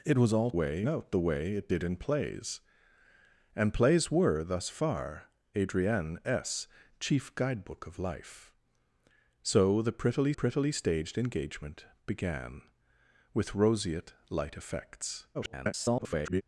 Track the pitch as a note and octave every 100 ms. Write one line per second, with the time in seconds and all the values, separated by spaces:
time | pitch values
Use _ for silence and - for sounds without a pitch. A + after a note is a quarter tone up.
0 | - C3 A#2+ A2 A#2+ E2+ D2 D#2+ A2+ D#3
1 | - G2 E2+ D2 E2 G#2 - F2 E2+ F2+
2 | - D3 D2 - A2 - _ _ _ _
3 | _ _ _ _ _ - G#2+ - A#2+ E3+
4 | - D#3+ E3 D#2 E2 F2+ - - D#3+ E2
5 | C2+ D#2 - _ _ G#2 F#2+ F#2+ F#2 A2
6 | D#2 E2+ - A2 - - - - - _
7 | - C#3+ - - B2+ A#2+ - - D#2+ D#2+
8 | F#2 C#2+ - - - _ _ _ _ _
9 | _ _ _ _ - A2 F#2+ G#2+ A2+ -
10 | A#2+ C3 C#3 D3 B2 C#3+ C#3+ - - D#2+
11 | D#2+ - B2 E2 C#2 - D2 - - _
12 | - G#2+ F#2 C#2+ B1 C#2 - _ _ _
13 | _ _ _ A#2 F#2+ G2 G#2+ A2 F#2+ D#2+
14 | - - _ E2 D2 - - - - -
15 | - - - - - C2 C2 - - A#2+
16 | - D#2 D2+ -